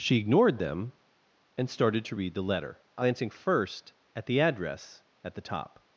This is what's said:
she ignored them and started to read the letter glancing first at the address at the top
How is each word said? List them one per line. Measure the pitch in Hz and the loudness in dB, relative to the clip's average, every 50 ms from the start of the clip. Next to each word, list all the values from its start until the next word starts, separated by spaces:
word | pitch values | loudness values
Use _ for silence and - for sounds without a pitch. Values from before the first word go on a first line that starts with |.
she | - - 131 | 2 2 2
ignored | 113 104 104 127 185 247 226 139 | 2 4 6 6 6 6 6 4
them | 101 90 73 76 87 104 123 - _ _ _ _ _ _ _ _ _ _ _ _ | 2 -2 -4 -2 -4 -6 -8 -10 _ _ _ _ _ _ _ _ _ _ _ _
and | - 127 127 | -4 -4 -4
started | - - 131 113 107 113 107 | 0 2 2 2 2 0 -4
to | - 113 | -4 -4
read | 101 95 92 82 | -4 -4 -4 -4
the | 98 | -4
letter | 95 95 98 87 73 67 - _ _ _ _ | -2 0 0 0 -2 -6 -12 _ _ _ _
glancing | - 123 123 120 - 127 110 | 0 0 0 0 0 -4 -8
first | - - - 190 180 131 98 - - - _ - _ _ _ _ _ | -8 -6 -2 0 2 2 0 -2 -6 -16 _ -20 _ _ _ _ _
at | 117 - - | -10 -4 0
the | 123 135 | 0 2
address | 151 170 139 104 85 76 71 - - - - - _ _ _ _ - | 2 2 0 -2 -6 -6 -6 -8 -12 -20 -20 -20 _ _ _ _ -14
at | 90 - | -12 -12
the | 104 | -10
top | - - 104 80 - - _ - _ _ _ | -10 -8 -8 -8 -8 -10 _ -20 _ _ _